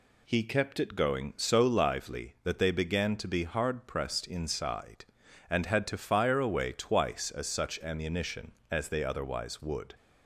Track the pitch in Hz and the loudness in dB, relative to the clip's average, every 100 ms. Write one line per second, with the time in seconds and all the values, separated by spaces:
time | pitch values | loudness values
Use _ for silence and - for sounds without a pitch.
0 | _ _ - 117 113 135 139 - 147 98 | _ _ 0 0 2 0 0 -2 -4 2
1 | 76 67 69 - - 113 123 113 73 65 | 2 2 -4 -6 4 6 6 6 4 2
2 | - 62 60 _ 92 87 95 90 87 101 | -4 -10 -10 _ -4 2 2 4 2 2
3 | 104 104 95 87 82 113 127 127 - - | 2 -2 -2 -2 0 -2 -2 -4 -4 -4
4 | 67 - - 90 80 - 69 55 - - | -2 -4 -4 -4 -2 -2 -2 -4 -8 -20
5 | - _ - - - 90 85 107 101 101 | -20 _ -20 -20 -2 -2 2 2 0 -8
6 | - 104 123 135 127 82 64 - - 104 | 2 2 4 2 2 0 -2 -4 2 2
7 | 65 - - - 76 - 76 - 82 80 | 2 -2 -8 -6 -6 -4 -4 -4 -6 -4
8 | 78 87 80 - - - _ 82 - 78 | -2 -2 -4 -8 -14 -20 _ -4 -2 -2
9 | 67 67 67 62 60 - 73 69 - - | -2 -4 -4 -6 -6 -8 -4 -6 -6 -18
10 | _ _ | _ _